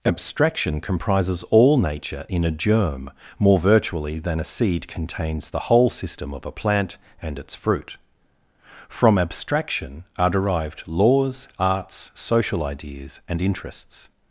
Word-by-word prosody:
Abstraction 75 -1 +1
comprises 95 -1 -1
all 130 +7 +7
nature 75 - -3
in 85 -2 -1
a 85 - +1
germ, 80 -6 0 0.3
more 100 -2 +5
virtually 85 -6 +2
than 80 0 -3
a - - -2
seed 90 -6 -1
contains 80 -1 -5
the - - -5
whole 120 +1 +6
system 70 - -2
of 70 - -11
a - - -8
plant 100 -3 -1 0.2
and 75 -3 -7
its 70 - -8
fruit. - - -3 0.9
From 110 -5 +4
Abstraction 80 -2 -2
are 90 0 +3
derived 90 -5 -2
laws, 130 +10 +2
arts, 95 0 -1
social 115 -8 +1
ideas, 70 -1 -9
and 85 +1 -3
interests. 95 -1 -5
90 Hz, 135 wpm, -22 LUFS, 80-100 Hz, 0.9 s, all